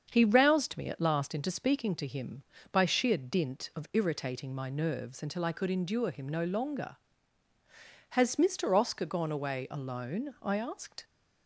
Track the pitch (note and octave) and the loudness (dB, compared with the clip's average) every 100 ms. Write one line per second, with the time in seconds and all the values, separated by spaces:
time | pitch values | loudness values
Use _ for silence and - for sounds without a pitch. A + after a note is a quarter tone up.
0 | - A#3 A3+ A#3+ C#4+ D#4 - - - - | 2 4 8 8 8 4 0 -6 -6 0
1 | E3 D3+ C#3+ D3+ E3 - - C#4 A3 E3+ | 2 2 0 -4 -4 -2 0 0 0 -2
2 | C3+ C3 A#2+ B2 - - - F#3+ F#3 - | -4 -6 -8 -10 -16 -20 0 2 4 2
3 | B3 F3 B2+ F#3 C3+ C3 - - D3 A3 | 2 0 2 0 0 -4 -10 -10 -2 0
4 | F#3+ D3 C3+ B2+ C3+ C3 C3 C#3 D#3+ A#2+ | 0 -2 -4 -6 -6 -6 -4 -2 -2 -2
5 | A#2+ C3 D3+ F3+ E3+ D#3+ F#3 F#3 F3 A3+ | -6 -8 -6 -2 -4 -2 -2 0 -2 -2
6 | A3 C#3+ C3+ D#3+ E3+ G3+ C#4 C#4+ - - | -2 -4 -6 -2 -2 -2 -4 -6 -8 -10
7 | _ _ _ _ _ _ _ - - - | _ _ _ _ _ _ _ -20 -20 -20
8 | _ - B3 - F#4 - D4 F#3+ A#3 - | _ 2 2 4 2 2 2 4 2 -4
9 | D#3+ F3 D#3+ D3+ C#3 C3 C3 C#3+ C3 B2 | -4 -2 -2 -2 -2 -4 -4 -6 -4 -6
10 | B2 F#3 C#4+ - - G3+ B3 F4+ - - | -4 -4 -6 -6 -2 -2 -2 -8 -14 -16
11 | - _ _ _ | -18 _ _ _